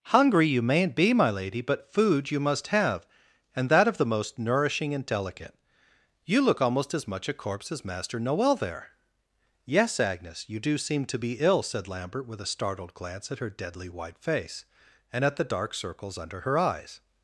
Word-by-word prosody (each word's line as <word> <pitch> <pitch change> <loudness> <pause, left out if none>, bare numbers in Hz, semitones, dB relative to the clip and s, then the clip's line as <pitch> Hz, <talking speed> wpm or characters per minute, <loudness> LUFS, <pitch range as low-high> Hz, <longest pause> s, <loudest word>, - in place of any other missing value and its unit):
"Hungry 230 -10 +7
you 125 -5 +2
mayn't 165 +9 +3
be, 185 +10 +6
my 210 - +6
lady, 95 +2 -5
but 140 +2 -3
food 180 -10 +3
you 145 - 0
must 145 0 0
have, 200 - +2 0.5
and 130 0 -1
that 195 +7 +8
of 230 - +1
the - - +3
most 110 +3 -3
nourishing 145 +5 +1
and 135 -2 -5
delicate. 100 -6 -5 0.7
You 215 - +4
look 260 - +4
almost 135 +3 +1
as 150 - -4
much 95 -2 -6
a - - -1
corpse 100 +4 -8
as 155 -9 -7
Master 95 +5 -6
Noel 215 - +3
there." - - -7 0.7
"Yes, 220 +1 +2
Agnes, 90 -5 -3
you 110 0 -7
do 150 +5 0
seem 145 -2 -1
to 130 - -4
be 120 +3 -5
ill," 185 +4 +5
said 100 - -5
Lambert 95 +8 -8
with 110 -2 -12
a 100 0 -3
startled 95 -2 -5
glance 90 +3 -10
at 140 - -7
her 120 -4 -5
deadly 90 -3 -10
white 85 -1 -11
face, - - -4 0.5
and 125 +4 +1
at 140 0 +1
the - - 0
dark - - -4
circles 100 -2 -7
under - - -10
her - - +1
eyes. - - -1
125 Hz, 200 wpm, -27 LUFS, 100-150 Hz, 0.7 s, that